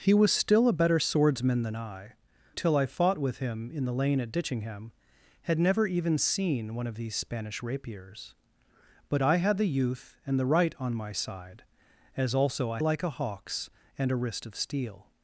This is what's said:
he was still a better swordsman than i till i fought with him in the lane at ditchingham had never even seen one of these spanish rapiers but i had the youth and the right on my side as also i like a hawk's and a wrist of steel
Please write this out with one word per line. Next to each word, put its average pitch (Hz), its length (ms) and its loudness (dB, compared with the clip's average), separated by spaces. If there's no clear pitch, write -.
he 202 140 6
was 208 180 6
still 226 340 4
a 233 60 2
better 165 260 4
swordsman 131 640 2
than 110 140 -4
i 107 380 -10
till 160 240 2
i 139 100 4
fought 180 320 2
with 135 200 -2
him 117 360 -4
in 147 100 -2
the 123 100 0
lane 139 260 2
at 117 100 -4
ditchingham 110 640 -4
had 165 160 0
never 190 300 4
even 170 300 0
seen 120 580 -2
one 120 100 -4
of 117 80 -4
these 113 220 -6
spanish 110 480 -6
rapiers 104 720 -10
but 139 120 2
i 151 160 4
had 190 200 2
the 214 80 2
youth 131 580 -2
and 135 140 0
the 131 80 2
right 160 320 2
on 123 160 -2
my 107 180 -6
side 92 520 -10
as 127 160 0
also 135 380 0
i 113 100 -4
like 156 240 0
a 165 60 -2
hawk's - 600 -8
and 135 140 0
a 127 60 2
wrist 120 300 -4
of 104 100 -12
steel 113 500 -6